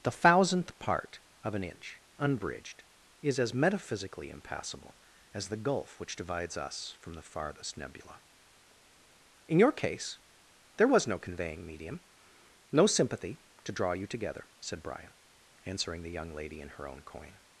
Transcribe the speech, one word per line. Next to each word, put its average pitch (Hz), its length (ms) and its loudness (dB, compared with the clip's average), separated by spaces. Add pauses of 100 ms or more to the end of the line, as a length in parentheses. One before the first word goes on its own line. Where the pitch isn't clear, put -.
The - 140 2
thousandth 180 600 6
part - 400 -2 (240)
of 104 100 -2
an 101 100 -2
inch, - 380 -12 (160)
unbridged, 98 680 -2 (360)
is 139 160 0
as 117 160 0
metaphysically 120 760 -2
impassable - 640 -10 (360)
as 101 180 -6
the 110 80 -4
gulf 110 420 -4
which - 160 -8
divides 87 420 -4
us - 420 -8
from 82 140 -12
the 80 80 -12
farthest - 560 -8
nebula. - 440 -14 (1300)
In 160 120 6
your 247 120 10
case - 460 -4 (600)
there 214 100 8
was 262 180 6
no 95 140 0
conveying 85 480 -6
medium, 80 340 -10 (720)
no 160 160 8
sympathy 123 500 2 (260)
to - 80 -6
draw 95 200 2
you 95 160 -2
together,' 104 400 -6 (120)
said - 220 -8
Brian, - 320 -10 (540)
answering 87 340 -6
the 82 100 -8
young 82 220 -6
lady 78 280 -10
in 73 80 -14
her 71 180 -10
own 69 140 -12
coin. - 360 -16 (240)